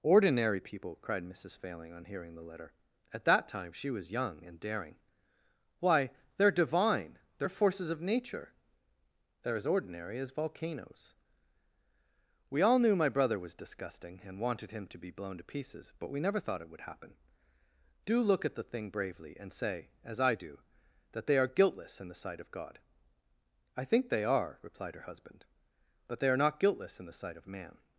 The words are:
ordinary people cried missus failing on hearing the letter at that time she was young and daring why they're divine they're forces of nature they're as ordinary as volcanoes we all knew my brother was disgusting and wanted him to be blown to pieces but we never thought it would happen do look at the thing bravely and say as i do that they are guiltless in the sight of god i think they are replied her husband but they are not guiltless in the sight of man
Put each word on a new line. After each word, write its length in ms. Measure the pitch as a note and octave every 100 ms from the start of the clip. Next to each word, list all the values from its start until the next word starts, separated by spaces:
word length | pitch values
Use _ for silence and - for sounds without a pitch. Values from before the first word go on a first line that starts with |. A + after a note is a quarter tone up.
ordinary 560 | D3 G3 G3 B2 A2+ G2
people 360 | - G2 F#2
cried 280 | D#2+ - G2+
missus 340 | F2 F2+ - -
failing 360 | F#2 E2+ E2
on 120 | E2+
hearing 300 | E2+ G2 E2+
the 60 | E2
letter 320 | E2 E2 D#2+ _ _ _ _
at 120 | -
that 220 | - F#3+ -
time 240 | G#2 F2
she 200 | - C#3+
was 200 | A2+ E2
young 320 | A2+ A#2+ D#2
and 160 | F2 E2
daring 380 | G#2+ G#2+ D#2+ - _ _ _ _ _ _ _ _
why 300 | F3+ D#3 C3 - _ -
they're 140 | G3+
divine 680 | D#3+ C#3+ E3 A3 C#3 D#2 - _ _
they're 120 | F#3
forces 420 | - G3+ F3+ E3
of 100 | D#3
nature 520 | F3 A#3+ B3 - - _ _ _ _ _ _ _ _ _
they're 140 | B2 A2+
as 100 | A#2
ordinary 500 | F#3+ G#2 E2+ F2 A#2+
as 140 | C3
volcanoes 840 | - D#3 - E3 D3 - - - _ _ _ _ _ _ _ _ _ _ _ _ _ _
we 140 | C#3
all 160 | G3+ B3+
knew 160 | A#3+
my 140 | G3 D3+
brother 280 | A#2+ B2+ G#2
was 160 | F2
disgusting 680 | - E2+ - F2 - F2 F#2
and 180 | - F#2+
wanted 300 | A#2+ A#2 G2+
him 160 | A2 F#2+
to 100 | F2
be 140 | F2+
blown 260 | F2+ G2 F#2
to 60 |
pieces 500 | - C#3+ B2+ D#2+ - -
but 100 | -
we 100 | C#3
never 200 | F3+ G3+
thought 240 | - F#2
it 80 | E2
would 120 | D#2+
happen 340 | - - F#2 - _ _ _ _ _ _ _ _ -
do 160 | A#3
look 240 | A3 F#3+ D3+
at 100 | -
the 80 |
thing 260 | - A#2+ G#2
bravely 460 | G#2 F#2+ F2 D#2 -
and 160 | G2
say 380 | - A2+ F2+ - _
as 180 | - A2+
i 140 | C3
do 260 | A#2 E2 C#2+ _ _ _ _ _
that 140 | A2+ B2+
they 120 | C#3
are 100 | B2+
guiltless 520 | - F#3+ F#2+ E2 -
in 80 | F2+
the 60 |
sight 260 | F2 F#2+ E2+
of 120 | E2+
god 280 | F2+ D#2 - _ _ _ _ _ _ _ _ _ -
i 80 |
think 240 | C3+ A#3+ B3+
they 160 | A2
are 360 | G#2+ C3 E2 -
replied 320 | - - F2+
her 80 | E2+
husband 420 | - E2+ - - _ _ _ _ _ _ -
but 120 | A#2+
they 100 | C3+
are 80 | B2+
not 220 | D3 -
guiltless 400 | G3+ A2+ F#2 -
in 60 | F2+
the 60 |
sight 240 | - F#2 E2
of 100 | F#2
man 340 | G2 E2+ D#2+ _